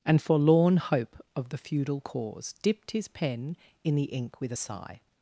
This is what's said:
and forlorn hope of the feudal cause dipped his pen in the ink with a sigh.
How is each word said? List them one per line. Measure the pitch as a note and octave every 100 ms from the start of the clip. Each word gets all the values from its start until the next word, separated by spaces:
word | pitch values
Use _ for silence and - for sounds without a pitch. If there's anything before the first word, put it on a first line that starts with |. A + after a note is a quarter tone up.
and | - D#3
forlorn | - D#3 D3 E3 F3 F#3
hope | - C#3+ A2+ - - -
of | B2
the | C#3
feudal | - D3 C#3 C#3
cause | - B2+ A2 - - -
dipped | G#3 G#3+ -
his | A3 -
pen | - D3 A#2 C3+ F3 _ _
in | D#3+ D3
the |
ink | C#3 C3 A#2+ -
with | B2+
a | A#2+
sigh. | - F#2+ F2+ F#2 _ _